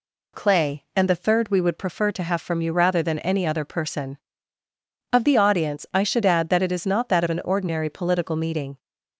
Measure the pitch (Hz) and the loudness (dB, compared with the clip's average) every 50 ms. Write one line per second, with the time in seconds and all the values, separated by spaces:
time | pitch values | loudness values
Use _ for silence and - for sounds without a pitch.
0 | _ _ _ _ _ _ _ - - 208 196 175 156 143 139 143 _ _ _ 196 | _ _ _ _ _ _ _ -2 0 2 2 4 2 0 -4 -8 _ _ _ 0
1 | 190 185 180 - - 214 220 226 226 - 202 185 175 175 165 - - 180 - - | 2 2 0 0 2 2 2 2 2 2 0 2 2 2 -2 -2 -6 -8 -4 -2
2 | 214 208 196 - 170 165 180 165 - - 175 165 165 165 160 175 175 185 180 170 | -2 -2 -2 -4 -2 -2 -2 -4 -2 -4 -2 -2 -2 0 2 2 2 2 2 0
3 | 160 160 156 - - 185 196 196 180 160 151 160 147 _ - 170 156 - - 151 | 0 0 -2 -2 -2 -2 0 0 0 0 -2 -2 -4 _ -4 -6 -4 -4 -6 -6
4 | 135 135 139 _ _ _ _ _ _ _ _ _ _ _ _ _ _ _ _ _ | -6 -8 -10 _ _ _ _ _ _ _ _ _ _ _ _ _ _ _ _ _
5 | _ _ - 247 226 285 277 226 202 208 202 185 156 151 147 147 - _ - 190 | _ _ 0 2 2 4 4 4 4 4 2 2 0 -2 -4 -8 -10 _ -2 -2
6 | 208 - - 233 196 190 175 165 165 160 180 180 190 175 180 175 - 190 190 220 | -2 0 0 0 2 2 2 2 2 2 0 0 2 0 -2 -2 -2 -2 -2 -2
7 | 247 _ 190 170 170 165 165 165 - - 190 202 185 170 165 160 156 151 _ - | 0 _ 0 0 2 0 -2 -4 -2 -2 -2 -2 -2 -4 -4 -2 -4 -4 _ -4
8 | 180 175 180 175 160 - 160 160 160 165 160 156 143 135 139 _ _ _ _ _ | -2 -2 0 -2 -2 -2 -2 -2 -2 -2 -2 -4 -6 -6 -10 _ _ _ _ _
9 | _ _ _ | _ _ _